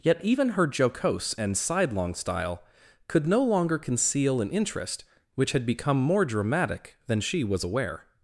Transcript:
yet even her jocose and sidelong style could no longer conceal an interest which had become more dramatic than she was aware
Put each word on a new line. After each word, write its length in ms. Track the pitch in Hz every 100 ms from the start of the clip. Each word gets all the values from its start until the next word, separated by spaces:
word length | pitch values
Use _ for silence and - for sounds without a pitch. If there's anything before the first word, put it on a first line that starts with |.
yet 220 | 160 160
even 260 | 202 262 269
her 180 | 190 160
jocose 640 | - 127 - 175 92 -
and 240 | - 104 98
sidelong 580 | - 170 170 101 87
style 480 | 87 - 87 87 87 - _ - _ -
could 200 | 165 151
no 160 | 220
longer 340 | 262 196 170 156
conceal 640 | - 120 - 143 135 131
an 100 | 98
interest 540 | 98 110 - 90 - - _ _
which 160 | - 131
had 120 | 135
become 360 | 117 117 147 139
more 240 | 135 202
dramatic 720 | 160 107 104 160 147 - - _ -
than 140 | 110
she 220 | - 180
was 200 | 110 95
aware 480 | 90 117 113 73 - _